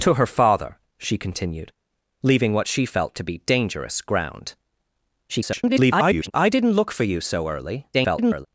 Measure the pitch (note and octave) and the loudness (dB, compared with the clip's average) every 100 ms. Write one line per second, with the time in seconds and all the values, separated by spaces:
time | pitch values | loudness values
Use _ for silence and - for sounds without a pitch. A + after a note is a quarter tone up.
0 | F#3+ C#3 A#2+ - A#2 G2 C#2 - _ _ | 4 4 2 4 4 4 -2 -14 _ _
1 | - G#2+ F#2+ F2+ F2+ D#2+ - _ _ _ | -4 -4 -4 -6 -6 -8 -12 _ _ _
2 | _ _ C3 C3 A#2 G#2 - - B2+ F#2+ | _ _ 2 4 2 0 -2 -4 -2 -2
3 | D#2+ - F2 E2+ - B2+ G#2+ D#2 B1 - | -4 -6 -8 -6 0 0 0 -6 -6 -8
4 | - G2+ D2+ - - - _ _ _ _ | -2 -2 -2 -10 -16 -18 _ _ _ _
5 | _ _ _ - - - B3 C3 C3 E3+ | _ _ _ -6 -4 -2 0 4 4 4
6 | F#3+ G3 - - G3 C4 A#3 G3+ G#3 - | 2 2 -2 0 2 2 2 2 0 -2
7 | A2 E2+ - F2 D#2+ D2 C2+ B2 - C3 | -2 -2 -2 -4 -4 -6 -6 -10 -2 0
8 | C3 E2 A#3 - C#3 | 2 2 0 -2 -6